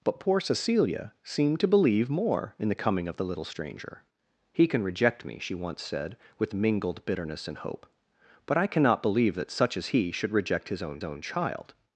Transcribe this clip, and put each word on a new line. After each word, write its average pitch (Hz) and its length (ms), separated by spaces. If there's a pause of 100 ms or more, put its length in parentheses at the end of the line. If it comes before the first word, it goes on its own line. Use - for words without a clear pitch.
But - 160
poor 190 200
Cecilia 151 720 (100)
seemed 147 360
to 202 80
believe 131 420
more 143 480
in 107 120
the 101 120
coming 92 260
of 85 100
the 92 80
little 87 180
stranger. - 600 (480)
"He 165 140
can 131 160
reject 98 440
me," 55 120
she - 160
once 87 300
said, 76 340 (220)
with 107 160
mingled 101 500
bitterness 85 420
and 78 120
hope, - 260 (640)
"but 143 100
I 180 80
cannot 143 380
believe 107 320
that 87 160
such - 260
as - 120
he 95 220
should 101 200
reject 98 380
his 95 120
own 76 220
own 73 200
child." - 520 (220)